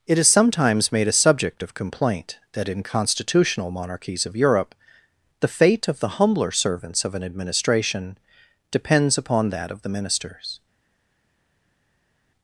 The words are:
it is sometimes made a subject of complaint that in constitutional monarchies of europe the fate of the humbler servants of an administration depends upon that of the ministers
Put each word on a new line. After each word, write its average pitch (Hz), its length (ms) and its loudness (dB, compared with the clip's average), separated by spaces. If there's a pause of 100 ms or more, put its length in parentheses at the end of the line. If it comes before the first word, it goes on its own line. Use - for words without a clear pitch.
it 160 100 4
is 165 100 2
sometimes 135 640 2
made 107 160 0
a 107 60 0
subject 127 500 2
of 90 120 -10
complaint 98 640 -4 (160)
that 101 140 -4
in 95 140 -6
constitutional 110 880 0
monarchies 90 560 -6
of 90 100 -10
europe 117 380 2 (680)
the 147 80 2
fate 202 400 4
of 151 120 -4
the 104 200 -4
humbler 185 320 2
servants 87 520 -2
of 95 100 -4
an 92 100 -6
administration 92 920 -2 (520)
depends 147 460 2
upon 110 340 0
that 90 200 -6
of 101 120 -10
the 104 60 -8
ministers 98 720 -8 (1800)